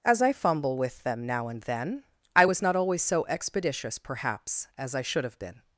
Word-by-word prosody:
As 240 0 +5
I 260 +2 +6
fumble 155 - +1
with 130 -1 -3
them 120 -1 -3
now 120 -1 -2
and 115 -1 -9
then, 150 - -4 0.3
I 180 0 +11
was 185 +1 +2
not 185 0 +3
always 185 -2 +1
so - - +2
expeditious, - - -3
perhaps, - - -4
as 135 0 -6
I 130 - 0
should 125 - -1
have - - -8
been. - - -13
145 Hz, 210 wpm, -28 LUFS, 125-185 Hz, 0.3 s, I